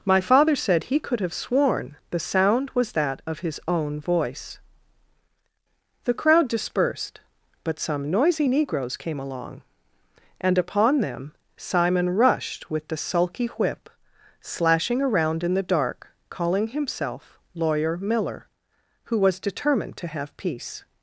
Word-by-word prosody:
My 190 -1 +6
father 275 +10 +6
said 185 - +1
he 280 +4 +1
could 245 -5 -3
have 180 -3 -2
sworn 245 - 0
the 170 - -2
sound 200 - +2
was 245 -3 0
that 145 -4 -1
of 160 0 -5
his 165 -5 -4
own 150 -4 -1
voice. 175 +2 -2 1.5
The 245 - +1
crowd 315 +1 +5
dispersed, 230 -2 -2 0.4
but 160 -1 -3
some 145 -2 -2
noisy 290 - +3
negroes 250 - 0
came 155 -4 -6
along, 135 -2 -8 0.8
and 185 0 +2
upon 210 - +3
them 150 - -5 0.2
Simon 180 0 +1
rushed 230 -1 +2
with 155 0 -3
the 160 - -4
sulky 180 +9 0
whip, - - -3 0.5
slashing 170 +10 +1
around 165 -11 +1
in 175 +1 +1
the 195 - +1
dark, 165 -9 -1 0.2
calling 185 +5 -1
himself 285 +2 -5 0.2
"Lawyer 160 0 0
Miller," 215 +4 -2 0.6
who 230 -2 -1
was 190 -1 +3
determined 255 +5 -1
to 175 - -6
have 145 -3 -7
peace. 165 -11 -6
180 Hz, 135 wpm, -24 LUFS, 160-240 Hz, 1.5 s, My